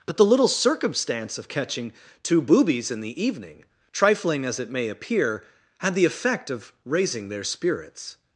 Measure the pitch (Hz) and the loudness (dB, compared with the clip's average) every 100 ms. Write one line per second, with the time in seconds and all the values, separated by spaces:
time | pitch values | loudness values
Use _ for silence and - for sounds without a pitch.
0 | - 156 202 254 240 - 247 311 233 139 | -6 4 6 6 4 4 0 2 -2 -4
1 | - 117 107 - - 147 143 - 117 - | -4 -4 -6 -10 -6 -6 -6 -8 -10 -12
2 | - _ - 165 135 202 208 123 113 110 | -20 _ 0 0 6 4 6 0 -2 -6
3 | 110 131 233 175 87 76 _ _ _ - | -6 -4 -4 -4 -14 -18 _ _ _ 2
4 | 202 208 175 147 131 117 113 127 117 104 | 4 4 0 0 -2 -4 -4 -2 -4 -6
5 | - 226 127 110 - _ _ _ 185 185 | -2 0 0 -2 -10 _ _ _ -2 2
6 | 170 - 254 226 - 123 - _ 120 165 | 2 2 -2 -2 -6 -10 -10 _ -4 -2
7 | 196 117 101 104 98 - 175 117 76 - | -2 -4 -8 -8 -6 -4 -2 -2 -8 -16
8 | - - _ | -18 -20 _